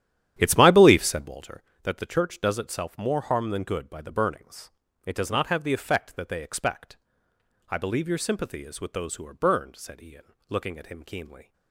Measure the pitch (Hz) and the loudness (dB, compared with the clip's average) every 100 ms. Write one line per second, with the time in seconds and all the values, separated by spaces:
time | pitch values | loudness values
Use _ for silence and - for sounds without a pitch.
0 | _ _ _ - - - 156 185 185 90 | _ _ _ -2 2 8 8 12 10 10
1 | - 80 71 67 - - _ _ - - | 4 -6 -8 -16 -16 -20 _ _ -6 -6
2 | - 165 175 - 104 107 104 - 85 - | -4 -2 -2 -2 -2 -2 -6 -8 -8 -6
3 | 107 147 - 120 113 98 92 90 69 78 | -4 -4 0 -2 0 -4 -2 -4 -6 -14
4 | 78 92 107 - - - - _ _ _ | -6 -2 -2 -2 -18 -20 -20 _ _ _
5 | - 95 95 113 - 170 147 135 - 147 | -8 -4 -2 -2 0 -2 -2 -4 -2 -4
6 | - - 90 87 73 - 113 - - - | -2 -14 -8 -10 -8 -6 -6 -6 -20 -20
7 | _ _ _ _ _ _ _ 87 95 123 | _ _ _ _ _ _ _ -6 -2 -4
8 | 165 170 - 214 156 76 69 - 92 95 | -2 -4 -4 -4 -6 -10 -14 -12 -10 -8
9 | 85 - 76 - 175 143 67 - - 69 | -8 -10 -14 0 0 0 -4 -18 -18 -18
10 | 82 71 _ _ _ 101 98 78 - 85 | -20 -20 _ _ _ -6 -6 -10 -14 -16
11 | 76 95 73 67 - _ _ | -12 -12 -12 -18 -20 _ _